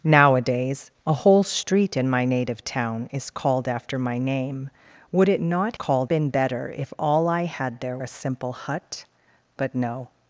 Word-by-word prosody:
Nowadays, 135 -3 +5 0.2
a 155 - +3
whole 195 +6 +7
street 195 -1 +1
in 130 0 +1
my 125 -1 +2
native 125 -2 -1
town 115 -1 -3
is 135 -2 -6
called 130 -2 -1
after 125 +2 -4
my 120 -1 -2
name: 135 +1 -3 0.4
would 190 +3 +5
it - - +2
not 180 +6 -1
called 130 - -1
been 155 -1 +1
better 130 -3 -1
if 135 - -7
all 155 +2 +3
I 170 0 +1
had 130 -7 -5
there 125 -1 -6
a 125 - -7
simple 130 -1 -6
hut? - - -8 0.5
But 135 -1 -3
no! 125 0 -4
130 Hz, 170 wpm, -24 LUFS, 125-155 Hz, 0.5 s, whole